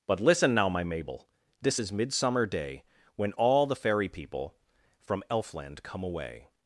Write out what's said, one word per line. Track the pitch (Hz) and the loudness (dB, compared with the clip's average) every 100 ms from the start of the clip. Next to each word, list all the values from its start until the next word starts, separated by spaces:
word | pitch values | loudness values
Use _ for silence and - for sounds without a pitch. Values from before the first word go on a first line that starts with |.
| - | 0
"But | 95 | 2
listen | 120 170 147 | 4 6 4
now, | 117 98 | 4 4
my | 90 | 2
Mabel, | 87 82 73 65 _ _ _ _ | -2 -4 -6 -12 _ _ _ _
This | 135 127 | -2 0
is | 101 | -4
midsummer | 101 123 - 131 123 110 | -2 -2 0 0 2 0
day, | 90 71 67 _ _ _ - | -2 -6 -10 _ _ _ -4
When | 104 | -4
all | 98 120 139 143 | 2 4 6 4
the | |
fairy | 135 113 104 95 | 2 2 2 0
people | - 71 67 71 _ _ _ _ _ | -6 -10 -8 -8 _ _ _ _ _
From | - 98 - | -6 -6 -2
elfland | 117 - 80 69 71 | -4 -4 -12 -12 -14
come | - 95 | -12 -8
away. | 92 85 64 58 - _ | -6 -6 -8 -12 -20 _